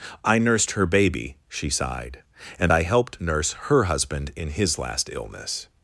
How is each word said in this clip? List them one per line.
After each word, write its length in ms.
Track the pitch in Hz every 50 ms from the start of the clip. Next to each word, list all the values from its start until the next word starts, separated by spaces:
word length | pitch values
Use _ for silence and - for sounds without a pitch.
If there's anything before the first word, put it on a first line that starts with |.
| - - - - -
"I 160 | 95 110 113
nursed 320 | 117 117 117 107 - -
her 140 | - 107 95
baby," 520 | 87 95 98 101 92 65 58 58 64 - _ _ _
she 200 | - - - 69
sighed, 500 | - - 69 64 62 64 60 62 64 - _ _ _ - - - - -
"and 140 | 90 82
I 120 | 80 82
helped 400 | 82 85 117 123 120 - - -
nurse 340 | 90 82 78 76 76 - - - - -
her 160 | 143 139 107
husband 480 | 90 78 67 - - 76 71 71 71 -
in 160 | - 82 76
his 280 | 73 95 104 85 - -
last 300 | 65 60 55 - - -
illness. 560 | - 62 55 52 50 50 - - - - - _ _ _